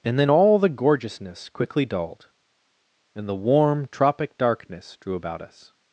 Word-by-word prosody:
And 120 +2 -2
then 145 0 +3
all 200 +8 +6
the 200 -1 +2
gorgeousness 125 - -3
quickly 145 - -3
dulled, 85 -9 -8 0.9
and 105 -1 -10
the 100 - -4
warm, 145 +6 +1
tropic 145 +3 -1
darkness 120 -3 -4
drew 95 -1 -8
about 85 -1 -10
us. - - -22
130 Hz, 150 wpm, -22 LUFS, 100-145 Hz, 0.9 s, all